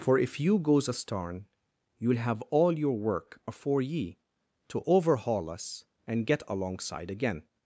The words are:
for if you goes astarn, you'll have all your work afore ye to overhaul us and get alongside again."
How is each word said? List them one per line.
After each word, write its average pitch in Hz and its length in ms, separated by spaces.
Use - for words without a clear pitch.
for 131 160
if 135 220
you 185 200
goes 147 280
astarn, 92 580
you'll 120 180
have 117 320
all 170 280
your 143 200
work 104 500
afore 143 340
ye 131 360
to - 180
overhaul 123 640
us - 360
and 113 180
get 147 220
alongside 92 640
again." 101 320